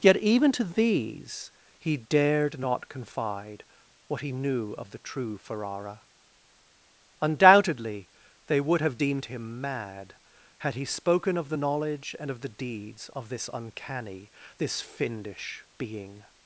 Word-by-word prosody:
Yet 190 -1 +10
even 245 +7 +6
to 245 - +1
these 185 - -1 0.3
he 155 -2 -1
dared 145 +3 +2
not 130 -1 -2
confide 105 -4 -7 0.4
what - - -4
he 145 -2 -4
knew 130 -5 -2
of 100 - -11
the - - -11
true 120 -6 -6
Ferrara; 100 0 -9 1.2
undoubtedly 155 - +7 0.4
they 145 -2 +3
would 165 +3 +3
have 155 -6 0
deemed 140 0 0
him 115 -1 -9
mad 105 -8 -7 0.4
had - - -3
he 135 - -4
spoken 175 +5 +2
of 165 -5 -3
the 155 0 -2
knowledge 145 0 -2
and 150 - -7
of 125 -4 -7
the - - -5
deeds 110 -1 -9
of 130 -3 -9
this 120 -3 -5
uncanny, 110 -4 -9 0.3
this - - -1
fiendish 105 -4 -6
being. 100 -1 -9
130 Hz, 140 wpm, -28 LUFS, 110-150 Hz, 1.2 s, Yet